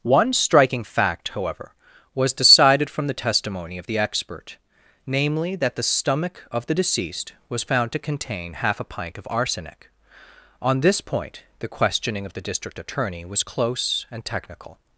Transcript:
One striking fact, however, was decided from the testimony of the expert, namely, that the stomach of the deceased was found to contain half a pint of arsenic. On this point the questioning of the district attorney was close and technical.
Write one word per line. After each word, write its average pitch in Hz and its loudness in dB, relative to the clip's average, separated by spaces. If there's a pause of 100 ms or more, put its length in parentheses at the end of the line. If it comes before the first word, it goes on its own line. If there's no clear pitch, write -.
One 170 4
striking 135 4
fact, - -2
however, 90 -6 (420)
was 131 2
decided 143 8
from 147 -4
the 139 -2
testimony 92 -4
of 90 -12
the 107 -2
expert, - -4 (480)
namely, 151 0
that 139 -2
the 123 -4
stomach - -2
of 120 -2
the - -2
deceased 117 -2 (160)
was 120 -4
found 123 0
to 151 -4
contain 92 -6
half 107 0
a - -6
pint 85 -10
of - -14
arsenic. - -4 (680)
On 131 2
this 170 4
point - -6 (160)
the 113 -6
questioning 104 -2
of 95 -10
the 98 -8
district - -6
attorney 90 -6
was 95 -4
close - -2
and 113 -12
technical. - -10 (180)